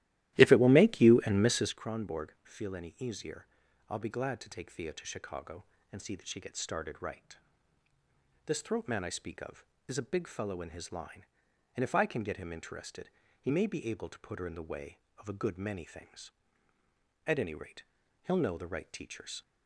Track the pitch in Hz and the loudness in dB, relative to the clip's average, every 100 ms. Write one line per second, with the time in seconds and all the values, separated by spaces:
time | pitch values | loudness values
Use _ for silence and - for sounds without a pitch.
0 | _ _ _ - - 113 127 139 226 - | _ _ _ 8 10 12 10 10 8 8
1 | 117 120 - 98 113 - 107 - 113 113 | 10 10 6 4 4 2 -2 -4 -8 -6
2 | 95 80 78 _ - - 101 92 85 - | -6 -6 -8 _ -20 -10 -8 -8 -12 -10
3 | 127 98 80 - - _ _ _ _ 113 | -10 -8 -10 -14 -18 _ _ _ _ -6
4 | 107 120 135 113 107 - - - 80 - | -6 -4 -4 -6 -10 -14 -12 -10 -10 -8
5 | - - - 69 76 85 - _ _ 104 | -12 -12 -10 -10 -10 -16 -18 _ _ -14
6 | - 92 - - - - - 82 78 - | -10 -10 -10 -12 -10 -10 -6 -6 -6 -8
7 | 82 71 _ - _ _ _ _ _ _ | -10 -10 _ -20 _ _ _ _ _ _
8 | _ _ _ _ - 151 - 226 220 110 | _ _ _ _ -6 -6 -4 -4 -2 -4
9 | 90 - - - - - _ _ - 131 | -4 -8 -10 -12 -14 -14 _ _ -8 -8
10 | 123 180 170 - 104 90 85 85 - 87 | -4 -4 -4 -6 -6 -6 -8 -12 -10 -10
11 | 78 - - _ _ _ _ - 127 - | -10 -16 -20 _ _ _ _ -6 0 0
12 | 208 123 101 95 90 82 - 82 - - | 0 -2 -6 -6 -8 -10 -10 -12 -12 -14
13 | - _ _ _ - 151 214 165 113 107 | -16 _ _ _ -2 0 0 -4 -6 -6
14 | 85 - - 95 87 85 80 73 71 - | -8 -12 -12 -8 -8 -8 -8 -10 -10 -16
15 | _ - 104 98 113 85 104 95 78 - | _ -14 -10 -4 -4 -2 -6 -6 -12 -16
16 | - - - _ _ _ _ _ _ _ | -20 -20 -20 _ _ _ _ _ _ _
17 | _ _ - 151 92 76 - - - _ | _ _ -2 0 -2 -6 -14 -18 -20 _
18 | _ _ - 185 120 85 85 82 - - | _ _ -2 0 0 -2 -6 -8 -8 -16
19 | 76 - - - _ _ | -14 -14 -14 -16 _ _